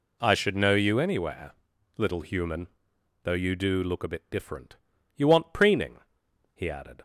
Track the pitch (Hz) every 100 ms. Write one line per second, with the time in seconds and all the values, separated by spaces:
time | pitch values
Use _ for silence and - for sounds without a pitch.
0 | _ _ 117 98 - 98 101 101 101 113
1 | 180 160 82 65 71 _ _ _ _ -
2 | 101 90 78 92 85 80 90 _ _ _
3 | _ _ - 90 92 90 95 92 90 87
4 | 80 82 _ 101 - 71 - - _ _
5 | _ - 143 165 - - 208 165 78 -
6 | _ _ _ _ _ _ 85 71 64 62